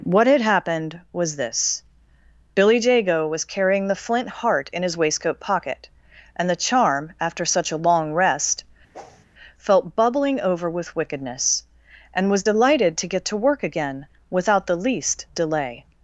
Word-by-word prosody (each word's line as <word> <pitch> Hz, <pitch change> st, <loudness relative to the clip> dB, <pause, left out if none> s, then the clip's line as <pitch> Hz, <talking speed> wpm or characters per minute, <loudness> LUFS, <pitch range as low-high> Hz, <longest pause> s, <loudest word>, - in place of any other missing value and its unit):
What 210 Hz, +5 st, +4 dB
had 275 Hz, +2 st, +6 dB
happened 170 Hz, -6 st, 0 dB
was 170 Hz, -3 st, -2 dB
this: 115 Hz, -, -1 dB, 0.7 s
Billy 215 Hz, +5 st, +6 dB
Jago 220 Hz, -10 st, +2 dB
was 160 Hz, +1 st, -3 dB
carrying 195 Hz, 0 st, 0 dB
the 195 Hz, 0 st, 0 dB
Flint 235 Hz, +5 st, -3 dB
Heart 230 Hz, -3 st, -1 dB
in 170 Hz, -, -4 dB
his 180 Hz, -2 st, -2 dB
waistcoat 155 Hz, -2 st, 0 dB
pocket, -, -, -4 dB, 0.5 s
and 170 Hz, +1 st, -2 dB
the 175 Hz, -, +2 dB
charm, 170 Hz, -, +1 dB
after 170 Hz, +1 st, -3 dB
such 170 Hz, +1 st, +1 dB
a 160 Hz, -, -3 dB
long 165 Hz, -1 st, +2 dB
rest, 185 Hz, +4 st, +2 dB, 0.9 s
felt 185 Hz, -4 st, +2 dB
bubbling 270 Hz, +4 st, +1 dB
over 175 Hz, -2 st, -1 dB
with 170 Hz, 0 st, -7 dB
wickedness, 135 Hz, -, -1 dB, 0.5 s
and 190 Hz, +2 st, 0 dB
was 200 Hz, -1 st, +1 dB
delighted 215 Hz, -, +3 dB
to 185 Hz, -, -2 dB
get 185 Hz, 0 st, -4 dB
to 210 Hz, -, -2 dB
work 280 Hz, +4 st, +1 dB
again 150 Hz, -5 st, -5 dB, 0.2 s
without 195 Hz, +2 st, +2 dB
the 180 Hz, -, 0 dB
least 245 Hz, +8 st, -2 dB
delay. 155 Hz, -7 st, -3 dB
180 Hz, 155 wpm, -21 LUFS, 160-210 Hz, 0.9 s, had